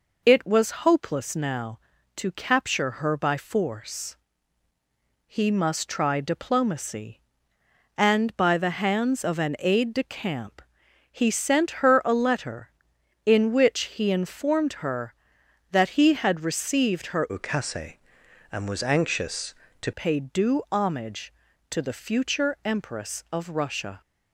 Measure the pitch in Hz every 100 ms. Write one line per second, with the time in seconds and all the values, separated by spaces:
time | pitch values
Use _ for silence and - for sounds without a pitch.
0 | _ _ 240 254 - 214 220 - 330 330
1 | - 143 - 160 143 127 113 117 _ _
2 | _ - 196 - - 262 - - 135 120
3 | 151 151 151 143 - 220 160 110 - -
4 | - - _ _ _ _ _ _ _ _
5 | _ _ _ - 214 208 160 160 - -
6 | 147 143 143 165 - 254 247 151 - 107
7 | 110 - _ _ _ _ _ _ _ -
8 | 208 214 226 - 180 175 180 170 202 208
9 | 240 262 - 165 151 147 180 208 240 233
10 | - - 202 135 123 - _ _ _ _
11 | _ - 233 - - 285 330 - 269 262
12 | - 233 247 247 - 117 117 _ _ _
13 | _ _ - 208 220 247 254 - - -
14 | 208 185 185 - 277 311 302 - 143 123
15 | 117 _ _ _ _ _ _ 190 185 -
16 | 302 285 214 170 160 - - 277 247 175
17 | - 170 147 98 - 147 - 87 78 -
18 | _ _ _ - _ 104 101 98 123 147
19 | 165 - 85 - - - _ _ - -
20 | 175 147 135 185 220 277 - 208 196 143
21 | 113 104 - _ _ _ _ - 131 -
22 | - 226 262 - 285 277 214 214 - 113
23 | 104 - _ 170 170 156 139 - 101 95
24 | _ _ _